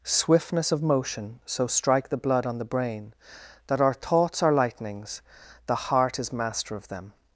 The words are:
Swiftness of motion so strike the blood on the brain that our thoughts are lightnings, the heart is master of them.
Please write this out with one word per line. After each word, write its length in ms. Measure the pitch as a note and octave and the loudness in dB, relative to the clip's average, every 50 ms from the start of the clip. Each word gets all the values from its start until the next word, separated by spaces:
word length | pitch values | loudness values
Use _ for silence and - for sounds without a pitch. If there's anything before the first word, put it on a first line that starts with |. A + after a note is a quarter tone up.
| _ | _
Swiftness 680 | - - - - - D#3+ E3+ - - F3 E3+ D#3+ - | 0 -2 0 4 6 4 4 4 0 -4 -2 0 0
of 100 | D#3+ D3 | -2 0
motion 580 | D#3 D#3 C#3+ C3 B2+ - - A2+ G#2 G#2 A#2 - _ | 2 2 2 2 0 -4 -8 -8 -10 -12 -14 -16 _
so 220 | - - - B2+ | -10 -4 -2 -2
strike 420 | A#2+ - - - C#3 C3 C3+ C3+ - | 0 0 0 2 2 2 2 2 -2
the 80 | D3 | -6
blood 280 | B2 - C3+ C3 B2+ B2 | -4 0 0 0 0 0
on 120 | B2 A#2+ | -2 -6
the 80 | A#2 A#2 | -6 -6
brain 480 | A#2 - B2+ B2+ A#2+ A2 G#2+ G#2+ A2 - _ _ - - - - - - _ _ | -4 -4 -4 -4 -4 -6 -8 -12 -14 -20 _ _ -20 -20 -20 -20 -20 -20 _ _
that 140 | - C#3 C3+ | -2 2 4
our 120 | C#3 C3+ B2+ | 4 2 2
thoughts 480 | - - - E3+ E3 F3 E3 - - | 0 -2 2 4 4 4 2 0 2
are 100 | F3 D#3 | 2 4
lightnings, 720 | D3 C#3 B2+ A#2+ - - A2 G#2+ G2+ G2+ G#2 - - - _ _ - - - - - - _ | 4 4 2 2 -2 -8 -10 -10 -10 -12 -12 -12 -14 -14 _ _ -20 -20 -20 -20 -20 -14 _
the 80 | - A#2+ | -2 -2
heart 440 | A#2 - - C3+ B2+ B2+ B2+ - - | -2 0 2 2 4 4 2 0 -6
is 140 | B2 - - | -6 -6 -4
master 420 | A#2 A#2 A2+ G#2+ - - - A2 | -4 -4 -4 -4 -6 -8 -6 -10
of 120 | G2+ - | -10 -10
them. 260 | - G2+ F#2 F#2 G#2 _ _ _ _ _ | -10 -12 -12 -12 -14 _ _ _ _ _